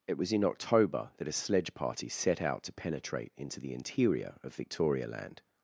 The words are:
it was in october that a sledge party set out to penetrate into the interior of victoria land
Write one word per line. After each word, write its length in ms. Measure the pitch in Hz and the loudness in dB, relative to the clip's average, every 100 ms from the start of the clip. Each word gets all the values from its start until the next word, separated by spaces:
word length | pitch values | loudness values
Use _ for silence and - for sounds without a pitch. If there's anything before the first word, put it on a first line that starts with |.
| - | -4
it 100 | 76 | -2
was 160 | 90 | 2
in 100 | 107 | 4
october 680 | 101 - - 113 98 58 55 - | 2 0 4 6 6 2 -6 -6
that 100 | - | -6
a 40 | |
sledge 420 | - - 98 82 | -4 2 2 2
party 360 | - 62 - - | -4 -4 -4 -8
set 320 | - 92 85 | -2 0 2
out 220 | 78 64 | 0 -2
to 100 | - | -8
penetrate 580 | - 90 73 - 65 57 - | -8 -4 -4 -4 -6 -6 -10
into 220 | 69 - | -10 -8
the 140 | 67 | -6
interior 600 | 64 64 - 120 69 50 - | -6 -4 2 4 4 -2 -10
of 120 | 67 | -12
victoria 520 | - - - 80 67 58 | -8 -8 0 2 2 -2
land 360 | 55 50 50 _ _ | -8 -10 -14 _ _